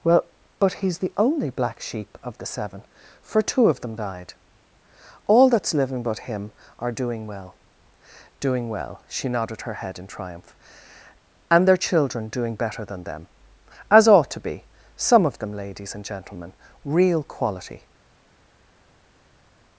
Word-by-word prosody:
Well, 170 +1 +5 0.4
but 195 -2 +3
he's 185 -4 -3
the 185 - -4
only 270 +9 +2
black - - -3
sheep - - -8
of - - -10
the - - -7
seven, - - -7 0.4
for 215 - +1
two 240 +1 +3
of 145 - 0
them 115 -2 -8
died. 95 -5 -9 0.9
All 250 +5 +8
that's 220 -7 +1
living 130 -4 -1
but 110 -2 -3
him 105 -2 -8 0.3
are 120 +1 -3
doing 120 -2 -5
well, 95 -3 -12 0.8
doing 125 -4 -1
well' 110 - -7
(she - - -4
nodded 115 -3 -3
her 110 - -7
head 95 -4 -8
in 90 - -13
triumph), 90 -3 -12 1.0
'and 170 +2 +6
their 185 - +8
children 140 -11 0
doing 115 0 -4
better 110 -1 -5
than 95 -3 -11
them, 80 +2 -10 0.6
as 220 +1 +10
ought 210 - +8
to - - -7
be. - - -8 0.3
Some 230 -8 +6
of 140 - -3
them 105 -2 -6
ladies 100 -1 -9
and 105 -1 -11
gentlemen, 95 -3 -11 0.3
real 165 +1 +3
quality. 95 -8 -6
120 Hz, 150 wpm, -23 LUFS, -, 1.0 s, as